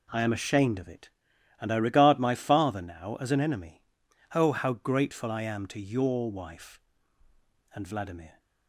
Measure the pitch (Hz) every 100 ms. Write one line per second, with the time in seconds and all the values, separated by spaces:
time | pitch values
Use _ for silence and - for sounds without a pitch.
0 | _ 117 117 113 - 143 135 98 87 -
1 | - _ _ _ _ _ 107 113 113 143
2 | 143 139 123 123 - 147 147 101 87 82
3 | 90 117 123 139 151 120 82 - _ _
4 | _ _ _ 165 160 123 131 120 - 131
5 | 139 - 117 110 110 104 98 107 98 120
6 | 131 123 117 98 85 85 - - _ _
7 | _ _ - _ _ _ _ - 92 107
8 | 95 85 82 _ _ _